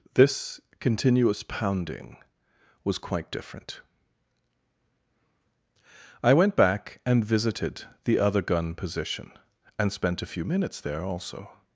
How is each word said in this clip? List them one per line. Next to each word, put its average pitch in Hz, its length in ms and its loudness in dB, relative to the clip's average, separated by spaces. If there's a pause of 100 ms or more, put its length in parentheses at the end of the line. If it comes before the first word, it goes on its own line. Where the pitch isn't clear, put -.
(140)
This - 440 4 (200)
continuous 123 640 2
pounding 90 720 -4 (680)
was 98 140 0
quite - 340 -6
different. - 500 -12 (2500)
I 120 100 6
went 190 220 4
back - 500 2
and 123 180 4
visited 107 600 -2 (180)
the 117 160 2
other 101 220 2
gun 82 340 -2
position, - 560 -8 (480)
and 104 120 0
spent 90 300 -2
a - 80 -8
few 85 140 -6
minutes 123 380 -4
there 73 220 -4
also. 92 460 -8 (260)